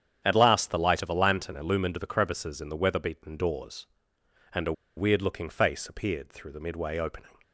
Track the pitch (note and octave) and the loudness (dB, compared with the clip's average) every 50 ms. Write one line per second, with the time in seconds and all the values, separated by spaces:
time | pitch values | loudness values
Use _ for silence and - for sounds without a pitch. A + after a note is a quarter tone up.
0 | _ _ _ _ _ G2 G2 A2 A#2+ A#2 A2 - - - - E2+ E2 F2 F2 E2 | _ _ _ _ _ 2 6 8 8 8 6 4 2 -2 -2 2 4 2 2 2
1 | F#2+ E2 E2+ F2 F#2+ G2 F#2+ F#2 - - - C#2 D2+ E2+ G2 G2 F#2 F2+ E2 - | 0 -2 0 4 4 4 4 2 -2 -8 -10 -8 -2 -2 0 0 0 -2 -2 -4
2 | - - - A2+ G#2 E2+ E2 - - E2 C#2+ D2 D2+ D2 D#2 D#2 F#2 F#2 F2 F2 | -8 -4 0 0 0 0 -2 -6 -6 -10 -8 -8 -8 -8 -2 0 0 2 2 0
3 | D2 F2 D#2 _ _ D#2+ D#2 D#2 F#2 E2+ D2+ C2 B1 - - - - _ _ _ | -4 -4 -6 _ _ -14 -6 -2 -2 -2 -2 -4 -8 -12 -16 -18 -18 _ _ _
4 | _ _ _ _ _ _ _ _ _ _ - F#2+ E2 D#2+ D#2+ _ _ _ _ - | _ _ _ _ _ _ _ _ _ _ -6 -4 -2 -2 -4 _ _ _ _ -2
5 | F#2+ G#2 G#2 G2 F#2+ F#2 - - E2+ D#2 - - A2 E2+ C#2+ - - - - - | 2 2 2 2 2 -2 -4 -4 -10 -10 0 0 0 0 0 -4 -12 -12 -10 -6
6 | - G#2 E2+ C#2+ C2+ _ - - - D#2 C#2+ D2+ D2+ E2+ D#2+ E2 E2 D#2 D#2 E2 | -4 -4 -4 -4 -6 _ -18 -18 -16 -14 -12 -8 -8 -8 -6 -6 -6 -4 -2 -4
7 | E2 D#2 - - - - - _ _ _ | -4 -4 -6 -10 -20 -20 -20 _ _ _